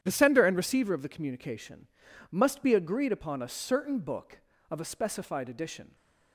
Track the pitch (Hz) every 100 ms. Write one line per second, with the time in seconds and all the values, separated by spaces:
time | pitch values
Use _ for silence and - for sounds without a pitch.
0 | 185 - 285 262 185 185 175 262 208 160
1 | 143 - 147 123 147 110 - - - _
2 | - - - 170 269 - 269 214 165 226
3 | 277 202 160 139 123 - - 254 294 269
4 | 147 110 - - _ _ _ 151 165 -
5 | 214 - - 151 127 117 160 - - _
6 | _ _ _